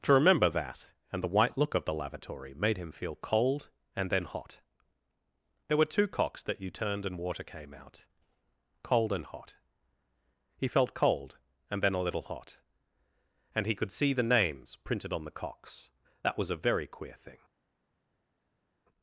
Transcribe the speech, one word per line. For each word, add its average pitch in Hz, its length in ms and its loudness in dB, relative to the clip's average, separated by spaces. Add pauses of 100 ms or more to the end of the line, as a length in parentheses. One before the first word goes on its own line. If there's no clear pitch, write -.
To 143 100 6
remember 139 360 6
that 76 440 -4 (180)
and 92 120 -2
the 87 100 -2
white 107 240 4
look 143 180 0
of 87 100 0
the 80 80 -2
lavatory 71 600 -8
made 101 220 0
him 85 140 -8
feel 82 240 -6
cold 127 540 2 (260)
and 95 140 -2
then 95 140 2
hot. - 380 -10 (1040)
There 151 100 0
were 151 80 6
two 208 220 0
cocks - 360 -2
that - 160 -4
you 95 120 -6
turned 101 340 -2
and 90 140 -4
water 87 240 -4
came 76 280 -12
out: 69 360 -18 (760)
cold 113 320 2
and 85 100 -2
hot. - 340 -14 (1000)
He 135 100 -2
felt 131 280 2
cold 76 420 2 (320)
and 98 140 0
then 98 100 4
a 92 80 2
little 85 220 0
hot: - 380 -12 (920)
and 110 140 0
he 110 80 0
could 101 160 -2
see 139 200 2
the 123 200 2
names 82 440 2
printed 98 380 -4
on 82 100 -4
the 76 160 -10
cocks. - 520 -10 (320)
That - 140 0
was 95 120 -2
a 85 160 -4
very 95 220 2
queer - 280 -12
thing. - 240 -20 (1600)